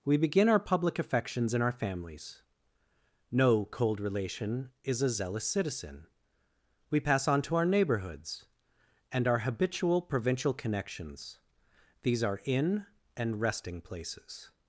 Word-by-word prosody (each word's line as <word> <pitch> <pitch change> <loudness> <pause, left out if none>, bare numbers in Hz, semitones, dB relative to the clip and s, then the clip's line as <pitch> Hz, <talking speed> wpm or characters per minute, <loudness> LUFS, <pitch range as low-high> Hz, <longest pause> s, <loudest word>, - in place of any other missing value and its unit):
We 145 +1 +4
begin 165 +8 +5
our 215 -2 +7
public 180 -4 0
affections 120 -6 -1
in 120 - +2
our 120 +1 +3
families. 90 - -8 0.9
No 120 -4 +5
cold 110 0 -1
relation 105 +5 -4
is 135 -1 -1
a 135 - +4
zealous 105 -1 -2
citizen. 130 - -3 0.8
We 150 - +3
pass 135 -2 +2
on 140 0 +4
to 165 +4 -2
our 170 0 +4
neighborhoods, 95 - 0 0.7
and 125 -1 +1
our 120 -1 +4
habitual 175 - +1
provincial 130 -3 0
connections. 100 - -7 0.6
These 120 -1 +1
are 100 -2 -1
inn 165 +11 +1 0.3
and 115 -2 -3
resting 90 -6 -2
places. 90 -2 -11
120 Hz, 130 wpm, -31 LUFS, 105-145 Hz, 0.9 s, our